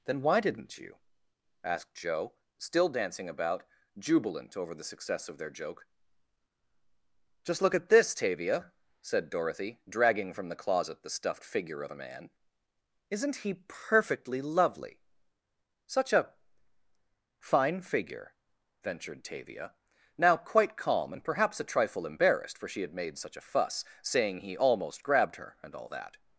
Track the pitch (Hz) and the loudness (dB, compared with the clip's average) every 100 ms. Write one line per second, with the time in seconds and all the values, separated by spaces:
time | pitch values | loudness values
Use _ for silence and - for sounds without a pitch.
0 | - 135 139 202 208 110 - - - - | -2 0 4 4 2 -4 -12 -16 -16 -20
1 | _ _ _ _ _ _ 87 82 - - | _ _ _ _ _ _ -4 -4 -6 -8
2 | 85 80 107 _ _ _ - 165 180 123 | -4 -2 -4 _ _ _ -2 2 2 0
3 | 95 - 90 82 82 92 - _ _ 104 | -4 -6 -10 -4 -2 -2 -6 _ _ -10
4 | 117 160 107 78 58 98 85 80 76 - | 2 2 2 -6 -8 -6 -6 -8 -12 -10
5 | - 87 - 73 78 71 - 87 - _ | -4 -4 -6 -10 -10 -8 -10 -10 -20 _
6 | _ _ _ _ _ _ _ _ _ _ | _ _ _ _ _ _ _ _ _ _
7 | _ _ _ _ - 170 190 175 - 226 | _ _ _ _ -6 0 2 2 8 8
8 | 196 - 107 82 85 160 - _ _ _ | 8 0 0 0 0 -2 -4 _ _ _
9 | - 104 80 87 82 80 98 120 - 104 | -2 -2 0 -2 -2 -4 -8 -8 -8 4
10 | 120 104 95 87 90 85 - 90 80 78 | 4 4 -4 -8 -8 -6 0 0 0 -8
11 | 78 - 92 80 - 110 82 73 69 71 | -10 -4 -4 -6 -4 -4 -4 -8 -8 -10
12 | 65 65 90 _ _ _ _ _ _ _ | -12 -12 -16 _ _ _ _ _ _ _
13 | _ 202 285 - 202 175 - - - 220 | _ -4 -4 -4 -6 -6 -12 -16 4 4
14 | - 135 - 131 143 165 165 95 60 - | 4 -4 -2 -6 0 4 4 2 -14 -14
15 | _ _ _ _ _ _ _ _ _ 262 | _ _ _ _ _ _ _ _ _ -2
16 | 262 196 - _ _ _ _ _ _ _ | 4 2 2 _ _ _ _ _ _ _
17 | _ _ _ _ - 147 135 185 180 127 | _ _ _ _ 2 2 2 -2 -2 -2
18 | 87 57 - _ _ _ _ _ 101 82 | -2 -12 -16 _ _ _ _ _ -8 -8
19 | - 69 - 76 62 57 80 _ _ _ | -10 -12 -12 -12 -12 -14 -14 _ _ _
20 | _ - 175 165 - 220 208 - 160 107 | _ 2 4 4 4 4 4 -2 0 2
21 | 69 80 - 160 214 - 147 135 110 95 | 0 -6 -4 0 -2 -2 -2 2 2 0
22 | 80 78 180 123 - - 95 110 87 87 | -8 2 4 4 -2 -12 -8 -6 -6 -4
23 | 85 73 85 - - 135 95 - - - | -6 -6 -14 -14 -2 0 0 -4 -10 -12
24 | - 135 104 92 98 92 131 110 80 - | -2 0 0 -4 -8 2 2 4 0 -6
25 | - 139 95 - 73 _ 78 71 58 67 | 2 4 4 -2 -16 _ -16 -14 -10 -10
26 | 50 - _ | -10 -16 _